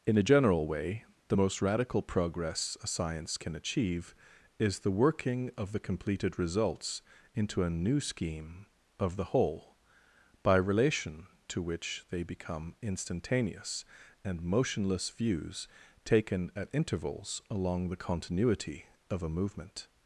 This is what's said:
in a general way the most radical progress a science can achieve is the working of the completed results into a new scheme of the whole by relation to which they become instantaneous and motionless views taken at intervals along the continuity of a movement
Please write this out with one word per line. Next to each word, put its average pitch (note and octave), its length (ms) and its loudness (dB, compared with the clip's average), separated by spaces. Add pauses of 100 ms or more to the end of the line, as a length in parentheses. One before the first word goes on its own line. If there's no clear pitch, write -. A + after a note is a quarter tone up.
in A2 140 6
a G#2 60 8
general G#2 420 8
way D#2 400 -4 (220)
the G#2 100 4
most G2 260 4
radical G#2+ 420 2
progress E2+ 800 -2
a - 60 -10
science E2 500 -4
can - 160 -6
achieve E2+ 600 -2 (420)
is G#2 240 0
the G2 120 2
working B2+ 640 0
of G2+ 160 -6
the - 80 -4
completed G2 580 -2
results F2+ 640 -2 (320)
into G#2 280 0
a F2 60 2
new F2+ 300 2
scheme E2 680 -6 (300)
of F#2+ 200 -2
the - 180 -4
whole F2 400 0 (680)
by G2 140 6
relation F#2+ 720 2 (220)
to - 120 -4
which - 500 -6
they F2 120 -2
become E2+ 580 -8
instantaneous G2 1000 -2 (400)
and F2 180 -4
motionless F#2+ 680 0
views F2 580 -2 (380)
taken G#2 500 2
at - 180 -8
intervals F#2 680 -4 (100)
along F2+ 380 0
the F2+ 80 -4
continuity F2 880 0 (240)
of F2 140 -2
a E2 60 -4
movement F2 580 -6 (180)